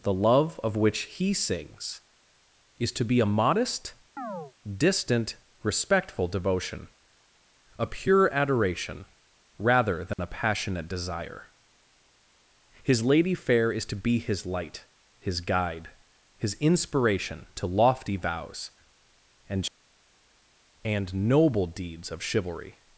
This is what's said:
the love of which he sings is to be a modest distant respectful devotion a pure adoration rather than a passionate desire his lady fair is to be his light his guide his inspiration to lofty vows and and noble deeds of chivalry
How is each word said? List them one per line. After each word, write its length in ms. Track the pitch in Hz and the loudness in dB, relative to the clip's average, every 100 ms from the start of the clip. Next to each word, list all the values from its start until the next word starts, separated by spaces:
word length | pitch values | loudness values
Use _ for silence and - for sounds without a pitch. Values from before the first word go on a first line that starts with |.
the 120 | 104 | 0
love 460 | 95 107 131 160 - | 2 4 4 2 -2
of 140 | 110 104 | -4 2
which 240 | 107 - | 2 2
he 320 | - - 185 | -10 -4 -2
sings 680 | 98 - 87 73 - - - _ _ _ _ _ _ _ _ | -2 -2 -4 -6 -14 -14 -14 _ _ _ _ _ _ _ _
is 160 | 117 | -4
to 120 | - | -2
be 140 | 113 123 | 2 4
a 60 | |
modest 720 | 104 107 117 185 247 - - - _ - 381 - 466 _ 104 98 | 4 4 2 2 0 -4 -12 -18 _ -12 -10 -10 -12 _ -12 0
distant 600 | 165 185 - 120 110 - _ _ | 2 2 0 0 0 -10 _ _
respectful 640 | 107 - - 196 - - 87 | -4 -2 2 0 0 -4 -2
devotion 600 | 92 92 92 - - - _ _ _ _ _ _ _ _ - | 0 0 0 -2 -12 -16 _ _ _ _ _ _ _ _ -6
a 100 | 95 | -6
pure 440 | - 190 196 190 | -2 4 6 6
adoration 720 | 135 139 127 98 87 - - - _ _ _ _ - | 2 2 2 2 0 -8 -12 -16 _ _ _ _ -2
rather 460 | 107 127 107 82 | 4 4 2 -2
than 180 | 82 104 | -4 -6
a 60 | 87 | -6
passionate 600 | - 110 101 - 90 80 | -2 -2 -2 -4 -6 -6
desire 600 | 90 87 85 - - - _ _ _ _ _ _ _ _ _ _ _ _ _ | -8 -6 -8 -10 -14 -20 _ _ _ _ _ _ _ _ _ _ _ _ _
his 180 | - 120 | 0 2
lady 320 | 117 151 175 | 4 4 4
fair 380 | 180 - 117 113 | -2 2 2 2
is 140 | 107 - | -2 -4
to 100 | 104 | -4
be 240 | 117 120 | 0 0
his 260 | - 95 90 | 0 -4 -4
light 400 | 90 80 - - _ _ _ | -6 -6 -14 -20 _ _ _
his 220 | - 87 | -4 -4
guide 500 | 87 92 87 82 85 - _ _ _ _ | 0 0 0 -6 -14 -20 _ _ _ _
his 160 | 107 - | -6 2
inspiration 880 | 151 175 - 143 120 98 - 78 - - | 2 2 2 2 2 2 -4 -10 -14 -6
to 100 | 92 | -2
lofty 500 | 95 123 123 - 95 | 4 4 4 -4 -2
vows 560 | 87 85 73 - - _ _ _ _ _ _ _ - | -2 -4 -8 -12 -14 _ _ _ _ _ _ _ -6
and 200 | 98 92 _ _ _ _ _ _ _ _ _ _ _ | -4 -4 _ _ _ _ _ _ _ _ _ _ _
and 300 | 110 104 95 | -4 -2 -2
noble 520 | 95 107 139 160 110 90 | -2 4 4 4 2 -2
deeds 460 | 85 87 82 - | -4 -10 -10 -12
of 100 | 85 | -10
chivalry 560 | - 113 90 80 - - _ | -2 -2 -2 -10 -12 -20 _